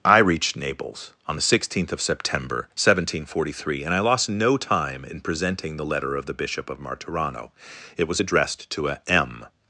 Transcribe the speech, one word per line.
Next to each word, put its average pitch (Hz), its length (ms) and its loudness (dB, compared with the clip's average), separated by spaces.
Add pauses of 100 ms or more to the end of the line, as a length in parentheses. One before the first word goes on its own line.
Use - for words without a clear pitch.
I 101 120 10
reached 90 380 4
Naples - 580 -8 (140)
on 78 100 -4
the 76 60 -4
sixteenth - 500 2
of - 80 -4
September, 65 720 -4
seventeen 85 520 2
forty 78 260 -2
three, 71 320 -4
and 85 100 -2
I 95 60 2
lost 117 300 2
no 110 260 2
time 69 480 -2
in - 160 -12
presenting 85 560 -2
the 76 80 -4
letter 73 320 -2
of 69 120 -4
the 73 80 -6
Bishop - 360 -6
of 65 80 -8
Martorano. 67 720 -6 (460)
It 85 100 2
was 87 140 -2
addressed 90 540 0
to 73 160 -2
a 71 200 -4
M. 64 380 2 (240)